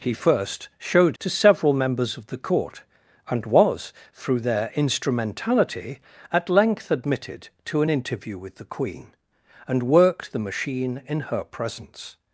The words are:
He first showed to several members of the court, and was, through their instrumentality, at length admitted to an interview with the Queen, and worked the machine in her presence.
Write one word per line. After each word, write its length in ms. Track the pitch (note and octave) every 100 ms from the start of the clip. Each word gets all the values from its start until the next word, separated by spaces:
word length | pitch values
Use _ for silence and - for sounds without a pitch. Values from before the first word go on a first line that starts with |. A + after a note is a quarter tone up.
He 120 | B2+
first 560 | A2+ E3+ B2 G2 - - _
showed 360 | - F3 F3 B2
to 120 | F#3+
several 420 | - G#3 F#3 D3+
members 460 | C#3 C3 B2 A#2+ -
of 80 | A2
the 100 | C3
court, 460 | - E3+ D#2+ - _ _ _ _ -
and 200 | B2 G#2+
was, 440 | C3 G3+ E2+ - - -
through 280 | - - B2+
their 300 | A#2+ A2 A2+
instrumentality, 1300 | - D3 - - A#2+ A2 G2+ - B3 F#3 A#2 G#2 C#3+ _ - -
at 200 | F3 F3+
length 400 | F#3 A3 G#3 -
admitted 580 | C#3+ C#3 C3+ - - - _
to 160 | - D3+
an 100 | D#3
interview 480 | D3 A#2+ G#2+ - F#2+
with 200 | F#2 -
the 100 | A#2
Queen, 480 | - A#2+ D2+ - _ _ _ _ - -
and 160 | B2+
worked 480 | A#2+ D#3+ F3+ E3+ -
the 100 | A#2+
machine 600 | G#2 - C#3+ B2+ B2+ B2+ C3+
in 140 | D3+
her 240 | - A2
presence. 720 | - - A#2 - - - - - _